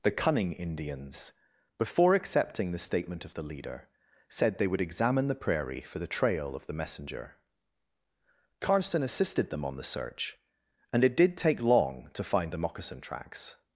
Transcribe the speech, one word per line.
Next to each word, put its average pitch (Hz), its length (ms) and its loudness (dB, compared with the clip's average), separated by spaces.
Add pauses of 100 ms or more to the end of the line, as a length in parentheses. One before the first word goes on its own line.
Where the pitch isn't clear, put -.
The 208 80 4
cunning 120 420 2
Indians, 73 760 -6 (460)
before 175 380 4
accepting 117 560 0
the 87 80 -4
statement 87 440 -2
of 85 120 -14
the 80 80 -6
leader, 67 440 -10 (420)
said 110 280 2
they 101 100 2
would 92 140 2
examine 127 460 2
the 139 80 0
prairie 67 460 -2
for - 180 -10
the 85 80 -4
trail 78 480 0
of 67 100 -8
the - 80 -8
messenger. 71 600 -6 (1200)
Carson 190 440 0
assisted - 460 2
them 73 140 -4
on 69 140 -4
the 64 60 -6
search, - 560 -4 (520)
and 123 120 4
it 123 140 4
did 175 200 4
take 156 240 2
long 82 520 2
to 104 100 -6
find 85 280 2
the 82 60 -4
moccasin 82 440 -4
tracks. - 560 -8 (180)